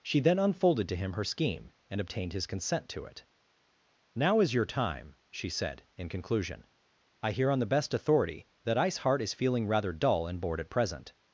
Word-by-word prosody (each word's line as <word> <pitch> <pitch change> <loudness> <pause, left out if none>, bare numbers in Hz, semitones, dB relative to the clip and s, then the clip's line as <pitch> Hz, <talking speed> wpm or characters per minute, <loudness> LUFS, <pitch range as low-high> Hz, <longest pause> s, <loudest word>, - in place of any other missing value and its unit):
She 150 - +3
then 165 +6 +5
unfolded 190 -3 +3
to 90 - -2
him 95 +1 -4
her 105 - -2
scheme, - - -2 0.2
and 100 +1 -3
obtained 90 -1 -6
his 95 -4 -3
consent 95 -2 -3
to - - -8
it. - - -16 0.9
"Now 185 - +4
is 190 -10 +4
your 120 -3 +3
time," - - -3
she - - -6
said, - - -4
in 90 - -8
conclusion. 95 +2 -3 0.6
"I 110 - 0
hear 130 +4 +2
on 135 -2 +2
the 120 - +1
best 140 +7 +1
authority 155 0 +2 0.2
that 115 0 +1
Ice 185 +1 +2
Heart 130 -1 +2
is 105 - -2
feeling 125 -4 +1
rather 105 -4 +1
dull 80 +1 +2
and 90 +1 -6
bored 80 -3 -3
at 80 - -8
present. - - -2
110 Hz, 200 wpm, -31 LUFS, 90-140 Hz, 0.9 s, then